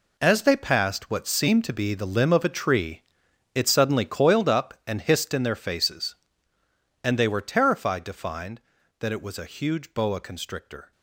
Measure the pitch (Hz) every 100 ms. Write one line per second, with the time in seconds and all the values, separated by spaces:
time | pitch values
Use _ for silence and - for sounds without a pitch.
0 | _ _ 151 214 - 269 - 120 98 -
1 | - 101 - - 147 226 220 110 104 101
2 | 98 101 139 170 170 - - 123 80 80
3 | _ _ _ _ _ 131 - - 135 135
4 | 104 - 147 220 165 113 - - - 107
5 | - 156 - 143 120 107 - 85 - 80
6 | - _ _ _ _ _ _ _ _ _
7 | 123 120 113 104 - 220 269 220 107 92
8 | 85 92 92 80 92 117 _ _ _ _
9 | 113 107 104 90 82 - 147 160 - -
10 | 107 95 - 90 - 87 _ 71 - _